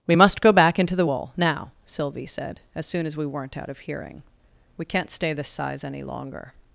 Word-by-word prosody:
"We 170 - +6
must 190 +2 +8
go 220 - +8
back 170 -3 +7
into 185 -1 +1
the 180 -2 +3
wool, 135 -6 -2
now," 165 -4 0
Sylvie 145 -3 -6
said, - - -8
as 160 - -6
soon 170 -3 -2
as 150 -1 -6
we 155 -1 -4
weren't 140 -2 -8
out - - -10
of 135 - -12
hearing. - - -11 0.5
"We 165 - -8
ca'n't 185 -2 -2
stay 165 -3 -2
this 150 -2 -6
size 70 0 -5
any 70 0 -9
longer." 65 0 -11
155 Hz, 220 wpm, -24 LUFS, 135-175 Hz, 0.5 s, must